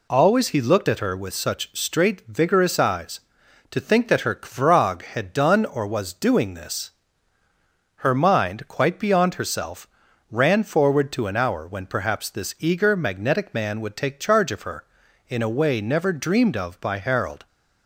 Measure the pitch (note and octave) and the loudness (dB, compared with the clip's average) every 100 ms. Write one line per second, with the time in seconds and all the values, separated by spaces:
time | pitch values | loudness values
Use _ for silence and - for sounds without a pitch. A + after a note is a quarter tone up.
0 | _ B2+ F3 B3+ A#3+ D3+ A#2+ F#3+ E3 A2 | _ 4 6 4 0 -2 2 2 2 -2
1 | G2+ F#2 F#2+ - A2 G2+ - - - D#3+ | -4 -6 -8 -6 -4 -4 -8 -6 -4 0
2 | F#3 F#3+ - G#2 E3 F#3+ F3+ - A#2+ F2 | 0 0 -10 -2 2 4 2 2 0 0
3 | E2+ - _ _ _ _ _ - - A3+ | -8 -16 _ _ _ _ _ -8 2 2
4 | A#3+ E3 A#2+ G2+ - - C#3+ E3+ G#2 E2+ | 4 0 0 -4 -10 0 4 6 4 -2
5 | - A#2+ F#2+ C#3 D3 G#3 G#3+ - G2+ A2 | -8 -8 -4 0 2 2 2 -4 -2 -4
6 | F#2 - A3+ A#3+ G2+ F2 - - - _ | -6 -2 2 2 0 -6 -10 -10 -10 _
7 | _ _ _ _ _ _ _ _ _ _ | _ _ _ _ _ _ _ _ _ _
8 | C3+ C3 F3 E3+ F#2 G#2 - - C3+ F3 | 0 2 4 4 0 -6 -12 0 0 0
9 | G#3 F#3 F3+ - A2+ - D#2+ F2+ - _ | 0 2 2 0 -6 -6 -8 -12 -20 _
10 | _ _ _ A2+ C#3 G#3 G3+ D#3+ C#3+ C#3+ | _ _ _ 2 4 2 2 2 4 2
11 | C#3+ - G#2 G#2 B2+ E2+ E2 G2 F#2 A2+ | 0 -4 -2 0 -2 -2 -8 -10 -6 -4
12 | G2+ G2+ - A2 F#2 - E3 F3+ G#3 G3+ | -2 -4 -6 -8 -10 -4 -4 0 0 0
13 | B2+ F#2 A2+ E3+ - A#2 G#2+ G#2+ G#2+ - | -4 -2 -2 -2 -2 -4 -4 -4 -8 -6
14 | C#3 C#3 - A3 F3+ G#2 F#2 D#2 _ _ | -6 -6 2 2 2 -4 -8 -12 _ _
15 | _ _ _ B2 A2+ A#2 D#3 A#2+ G#2 D#3 | _ _ _ -4 -2 0 0 0 0 -2
16 | F#3 D3+ D#3 G#3+ A#3+ A#2 F2 - G#2+ G2 | -2 -4 0 2 2 0 -6 -6 -6 -4
17 | B2+ B2+ F2 C#2+ - _ _ _ | -2 -2 -2 -8 -18 _ _ _